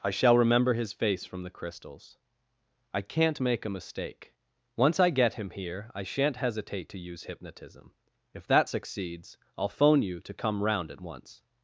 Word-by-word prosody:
I 100 - +1
shall 120 +5 +6
remember 120 +1 +5
his 115 -2 -3
face 100 -5 -1
from 90 0 -9
the 90 - -8
crystals. 85 -2 -12 0.8
I 100 - 0
can't 160 +7 +1
make 125 -3 0
a - - -2
mistake! 95 -2 -8 0.4
Once 145 +9 +4
I 180 -1 +7
get 125 -7 +3
him 105 -4 -7
here 95 +4 -8
I 100 - -6
shan't 135 +7 0
hesitate 110 - -4
to - - -11
use 85 -2 -11
hypnotism. - - -14 0.4
If - - -14
that - - +5
succeeds, 85 -3 -7 0.2
I'll 100 - -1
'phone 145 +7 +6
you 90 -3 -4
to - - -12
come 105 -2 -2
round 105 -6 0
at - - -14
once." 85 -8 -13
105 Hz, 180 wpm, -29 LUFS, 90-125 Hz, 0.8 s, I